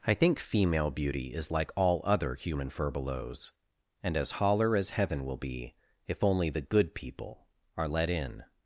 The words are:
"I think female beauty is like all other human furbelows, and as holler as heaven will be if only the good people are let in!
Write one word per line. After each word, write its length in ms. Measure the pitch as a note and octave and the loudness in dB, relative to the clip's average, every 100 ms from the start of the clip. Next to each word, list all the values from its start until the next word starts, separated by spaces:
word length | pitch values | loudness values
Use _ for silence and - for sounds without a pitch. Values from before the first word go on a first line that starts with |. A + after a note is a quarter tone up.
"I 80 | - | 0
think 260 | - E3+ D#3+ | 4 4 2
female 500 | - G#2+ F#2 D#2+ D2+ | 0 2 4 4 0
beauty 440 | C#2+ C#2+ C2+ B1+ | 0 -2 -2 -6
is 180 | D#2+ D#2+ | -6 -2
like 200 | D#2+ D#2+ | -2 -2
all 260 | - F#2 F2 | 2 2 2
other 320 | - G2+ D2 | 2 0 0
human 340 | B1 F2+ D2 C2+ | -4 -4 -4 -4
furbelows, 800 | - D2 C#2 C2+ C2 - - - _ _ _ _ _ | -2 -2 -2 -4 -4 -6 -4 -6 _ _ _ _ _
and 160 | F#2+ D#2 | -2 0
as 140 | C#2+ | -2
holler 440 | - G2+ G#2 A2 | 0 2 4 4
as 160 | G#2+ F#2+ | 2 0
heaven 340 | - G2 D2 | 0 0 -2
will 120 | C2+ B1+ | -4 -4
be 380 | C2+ B1+ - _ _ _ - | -6 -6 -10 _ _ _ -8
if 160 | G2+ | 0
only 260 | G2+ F#2 E2 | 2 4 2
the 120 | D2+ | -2
good 340 | C2+ G#2+ E2+ | 2 2 2
people 520 | - B1+ - - - _ _ _ - | -2 -12 -10 -12 -12 _ _ _ -4
are 100 | D#2 | 0
let 220 | D#2+ E2 | 0 0
in! 340 | F2 C2+ G#1+ - _ | 0 -4 -8 -16 _